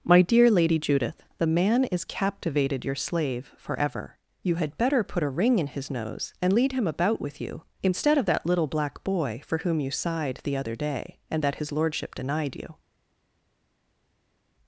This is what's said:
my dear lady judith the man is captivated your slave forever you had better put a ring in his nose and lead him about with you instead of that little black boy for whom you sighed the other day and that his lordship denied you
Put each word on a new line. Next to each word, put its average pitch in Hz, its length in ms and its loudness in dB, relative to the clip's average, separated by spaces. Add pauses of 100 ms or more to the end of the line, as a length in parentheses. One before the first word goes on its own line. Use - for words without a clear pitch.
my 180 200 8
dear 233 260 6
lady 165 300 4
judith 139 420 0 (160)
the 165 80 0
man 190 380 2
is 180 220 -2
captivated 139 800 -2
your 135 120 -2
slave 135 600 -4
forever 127 640 -4 (240)
you 170 140 0
had 165 220 -4
better 254 260 2
put - 180 -2
a 147 80 0
ring 202 300 2
in 147 80 0
his 143 240 -8
nose 110 500 -6
and 185 120 2
lead 254 200 2
him 254 160 -2
about 175 320 0
with - 220 -8
you - 220 -8 (200)
instead 294 340 2
of 214 80 0
that 160 200 0
little 170 220 2
black 151 360 -4
boy 151 420 -2
for 160 140 -2
whom 165 220 0
you 139 100 -4
sighed 156 540 -4
the 139 100 0
other 117 200 -4
day 147 420 -6 (120)
and 156 140 0
that 143 120 0
his 147 180 -6
lordship 156 420 -2
denied 143 400 -4
you - 200 -12 (1900)